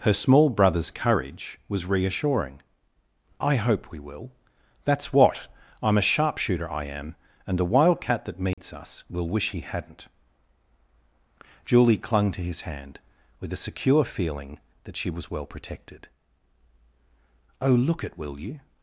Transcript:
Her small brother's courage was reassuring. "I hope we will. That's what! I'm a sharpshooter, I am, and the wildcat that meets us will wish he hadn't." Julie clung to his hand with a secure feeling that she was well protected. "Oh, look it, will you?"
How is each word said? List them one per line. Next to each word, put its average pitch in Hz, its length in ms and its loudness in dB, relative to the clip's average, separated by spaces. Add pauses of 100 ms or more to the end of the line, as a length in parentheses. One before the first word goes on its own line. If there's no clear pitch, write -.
Her 104 120 4
small 143 360 6
brother's 92 400 2
courage 82 680 -2 (100)
was 95 160 -4
reassuring. 95 760 -2 (760)
"I 143 180 2
hope 110 340 -2
we 78 80 -10
will. 73 320 -12 (520)
That's - 300 -2
what! 135 340 4 (360)
I'm 107 140 4
a 101 120 2
sharpshooter, 98 580 -2
I 76 180 -6
am, 73 300 -10 (300)
and 92 140 -2
the 90 120 2
wildcat 135 540 2
that - 140 -8
meets 92 340 -4
us - 380 -14
will 85 180 -2
wish 101 220 -2
he 90 100 -6
hadn't." - 480 -10 (1600)
Julie 120 320 6
clung 104 340 2
to 90 120 -6
his 87 180 -6
hand 69 400 -12 (400)
with 82 120 -6
a - 120 -6
secure 135 400 2
feeling 73 560 -6 (240)
that 95 100 -16
she - 160 -4
was 85 220 -8
well 73 140 -6
protected. - 600 -14 (1500)
"Oh, 131 140 4
look 139 300 2
it, - 120 -10
will 73 220 -8
you?" 120 220 -10 (220)